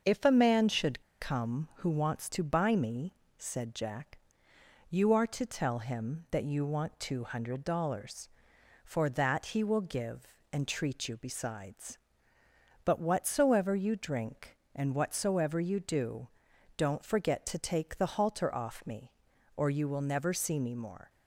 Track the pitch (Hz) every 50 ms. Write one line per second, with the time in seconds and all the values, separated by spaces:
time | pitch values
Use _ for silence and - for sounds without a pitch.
0 | _ 196 208 - - 277 262 247 240 233 226 226 220 214 - - - 151 120 -
1 | _ _ _ _ - - 139 123 117 117 120 135 156 - - - - 175 156 151
2 | 151 156 160 - - - - - 170 143 156 165 185 220 226 196 127 110 117 120
3 | 147 190 _ _ _ _ _ _ - - - 127 120 113 113 - 113 110 104 117
4 | 151 _ - - _ _ _ _ _ _ - - - - - - - - 165 180
5 | 196 214 220 220 226 226 - - 254 - - - 160 131 120 120 107 127 127 117
6 | 110 117 147 160 170 _ - 156 - 147 143 143 143 143 151 151 147 - - _
7 | - - 139 127 117 - - 120 117 117 123 135 143 - 170 170 170 147 120 101
8 | 104 - - - - - - - _ _ - - - - - - _ - - 165
9 | 156 143 127 147 139 131 139 147 - - - 220 214 208 220 220 190 165 - 127
10 | 117 117 117 123 - - - _ _ _ - 143 139 - - - 160 143 131 -
11 | - - 113 113 - 127 - - - 120 113 104 95 98 104 _ - - - _
12 | _ _ _ _ _ _ _ _ _ _ _ _ _ _ - _ _ - 160 -
13 | 165 165 180 - - - - - 285 269 247 208 180 196 196 196 190 214 226 196
14 | - - 143 120 113 113 131 _ - - - _ _ _ _ - 139 139 131 143
15 | 151 - - - - 202 190 180 156 151 156 170 170 180 196 202 190 - 165 143
16 | 123 113 113 117 123 - _ _ _ _ _ _ _ - - - 160 143 143 -
17 | - - - 214 - 160 139 - - - - 165 - - 180 160 160 _ - -
18 | 185 175 - - 208 214 - - 175 - - 127 117 113 - - - - 113 107
19 | 123 - _ _ _ _ _ _ _ _ _ - 147 143 143 147 151 139 143 143
20 | 143 139 143 139 139 175 180 - - - 165 147 127 120 120 120 113 104 90 95
21 | - - _ _ _